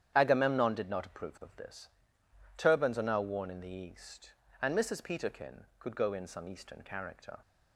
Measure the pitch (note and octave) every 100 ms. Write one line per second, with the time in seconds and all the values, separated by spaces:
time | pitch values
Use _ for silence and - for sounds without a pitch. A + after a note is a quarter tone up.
0 | _ C#3 C#3 C3 C3+ C3 A#2 A2 F#2+ G2
1 | - - D#2+ - D#2+ - - - - _
2 | _ _ _ - - - D#3+ D#3 C#3 A#2
3 | A2 G#2+ G2+ G2+ F#2+ F2+ F#2 F#2 F2+ F2+
4 | - - - _ _ - C3+ F3 A#3 C3+
5 | - - G#2+ - C#2 B1+ - _ A#2+ A2
6 | G#2+ G2 F2+ F#2 E2+ F#2 - D2+ - G2
7 | F#2 - - - - _ _